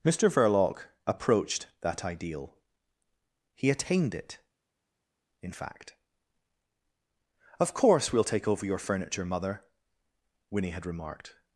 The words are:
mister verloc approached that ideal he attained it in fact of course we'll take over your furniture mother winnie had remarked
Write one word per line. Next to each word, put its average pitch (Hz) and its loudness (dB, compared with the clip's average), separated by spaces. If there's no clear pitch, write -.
mister 165 4
verloc 104 4
approached - 0
that 85 -4
ideal 82 -8
he - 0
attained 143 0
it - -14
in 90 -10
fact - -12
of 175 0
course 190 4
we'll 117 2
take 107 0
over 104 0
your 95 0
furniture 92 -4
mother 92 -4
winnie 92 -4
had 85 -12
remarked 82 -10